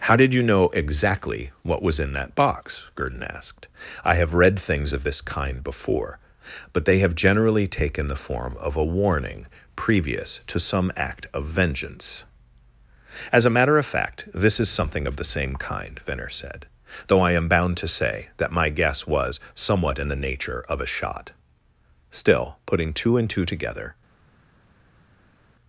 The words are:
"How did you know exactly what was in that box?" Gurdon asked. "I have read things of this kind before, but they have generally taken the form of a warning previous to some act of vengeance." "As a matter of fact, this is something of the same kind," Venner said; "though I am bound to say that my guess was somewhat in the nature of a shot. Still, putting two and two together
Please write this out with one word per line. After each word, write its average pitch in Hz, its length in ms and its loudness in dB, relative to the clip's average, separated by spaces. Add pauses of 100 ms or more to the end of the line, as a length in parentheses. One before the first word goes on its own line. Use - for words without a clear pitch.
"How 110 100 6
did 131 180 4
you 127 80 2
know 98 320 4
exactly 73 760 -2 (100)
what - 220 -4
was 82 160 2
in 69 140 -4
that 67 200 -8
box?" - 640 -2
Gurdon - 260 -8
asked. - 460 -14 (360)
"I 85 120 4
have 85 180 0
read 92 240 6
things 73 360 -4
of 67 100 -6
this 71 180 0
kind 69 420 -6
before, - 580 -6 (520)
but 85 140 -2
they 95 140 6
have 92 280 2
generally 107 400 4
taken 73 400 -4
the 69 140 -6
form 62 400 -8
of 76 160 -4
a 78 60 0
warning 80 640 -2 (300)
previous 78 720 -2
to - 120 -4
some 92 360 2
act - 380 -8
of 71 120 -6
vengeance." - 800 -2 (1040)
"As 120 120 8
a 120 120 4
matter 135 240 4
of 143 80 -2
fact, - 380 -6 (100)
this 101 240 4
is 113 100 6
something 73 380 0
of 67 80 -4
the - 160 2
same 67 240 -2
kind," - 500 -10
Venner 65 240 -8
said; - 380 -8 (400)
"though 95 140 6
I 87 100 4
am 82 160 2
bound 87 300 2
to - 100 0
say 53 500 0
that - 220 -2
my 80 100 0
guess 76 380 -2
was 67 320 -2 (160)
somewhat 82 420 4
in 69 120 -4
the 69 140 -4
nature 64 460 -6
of 69 100 -2
a - 120 -6
shot. - 400 -8 (800)
Still, - 560 2
putting 80 260 -2
two 117 240 2
and 113 140 0
two 90 160 0
together 55 500 -8 (1700)